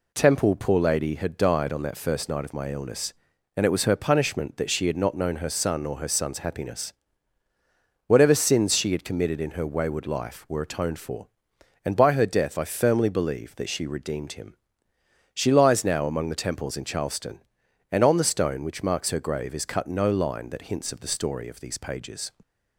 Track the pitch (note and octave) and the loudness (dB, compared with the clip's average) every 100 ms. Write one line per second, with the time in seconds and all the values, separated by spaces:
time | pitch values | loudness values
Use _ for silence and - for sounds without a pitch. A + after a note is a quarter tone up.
0 | _ - D3 C#3 A2 F#2 - F#2 E2+ D#2+ | _ 4 4 6 2 2 2 4 4 2
1 | D#2 D2+ F2+ D#2+ F#2+ D#2+ D2 D2+ D2 - | 0 -4 -6 2 2 2 0 -4 -6 -4
2 | - D2+ - D2 C#2 - C#2 C#2+ C#2 A1 | -4 -2 -2 -6 -6 -6 -6 -6 -8 -8
3 | - _ _ _ _ - G2+ F#2+ - G2 | -10 _ _ _ _ 0 2 4 2 0
4 | - D3 C3+ - D2 - C#2+ - F2+ E2 | 4 2 2 -4 -6 -6 -4 0 0 0
5 | G2 F#2 F2+ D#2+ E2 - G2 D#2+ D2 C#2 | -2 0 -4 -2 -4 -2 -2 -2 -4 -6
6 | D2+ - D2 C#2 E2+ - C2 - - _ | -4 -4 -4 -6 -8 -8 -10 -10 -12 _
7 | _ _ _ _ _ _ _ _ _ _ | _ _ _ _ _ _ _ _ _ _
8 | _ A#2+ D3 D3 - B2+ G#2 - G#2 F2+ | _ 8 8 6 4 4 4 2 0 -2
9 | - F2+ F2 D#2 D#2 F2 D#2 D2+ D#2+ D2+ | -2 -2 0 -2 -4 -4 -4 -2 -2 -2
10 | D2+ D2 A#1 - - D2+ D2+ - E2+ D#2 | -4 -4 -6 -12 -8 -6 -6 -4 -4 -4
11 | - A#1 - _ _ _ _ _ - G2 | -8 -10 -12 _ _ _ _ _ -2 4
12 | C#3 C#3 G#2+ G#2 D2 - D#2+ - A#2+ A#2 | 4 6 2 2 0 -2 -6 0 2 4
13 | A2 F#2 E2 C2 A1+ - - - D2+ C#2+ | 2 0 -2 -4 -8 -8 -8 -6 -6 -6
14 | C2 D2+ D2 - G#1 _ _ _ _ _ | -6 -6 -8 -14 -16 _ _ _ _ _
15 | _ _ _ - B2+ C#3 C3+ A#2+ G2+ D#2+ | _ _ _ 0 4 8 6 6 2 0
16 | D2 D#2+ D#2+ D#2 F#2 E2 C#2+ C#2+ C2+ E2 | 0 -2 -2 -2 -4 -4 -6 -6 -6 -4
17 | C#2+ - - - _ _ _ _ _ G2 | -4 -6 -10 -14 _ _ _ _ _ 4
18 | B2 E3+ D#3 - D2+ C2+ D#2 - F#2+ F2 | 6 4 0 0 0 0 -6 -4 -2 0
19 | - E2 D#2 C#2 B1+ D2 - F#2+ - F#2 | -2 -4 -2 -4 -4 -6 -4 -4 -2 0
20 | G2+ G2 D#2+ A#1 A#1+ - - F2 - - | 2 2 0 -2 -8 -12 -8 -6 -6 -10
21 | - - D#2+ C2 A#1 B1 B1 - - C2 | -6 -4 -2 -4 -8 -12 -12 -10 -8 -10
22 | A#1+ A1 - _ _ _ _ | -10 -12 -12 _ _ _ _